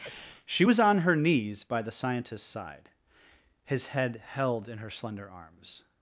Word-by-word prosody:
She - - +4
was 240 -1 +6
on 205 -3 +7
her 180 +1 +4
knees 120 -11 +1
by 115 0 -3
the 115 +1 -9
scientist's 120 -3 -4
side, - - -11 0.7
his 130 -1 -3
head 125 -5 -2
held 125 -5 -3
in 115 -2 -12
her 110 -2 -12
slender 100 -3 -9
arms. 85 -2 -17
120 Hz, 160 wpm, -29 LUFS, 105-135 Hz, 0.7 s, on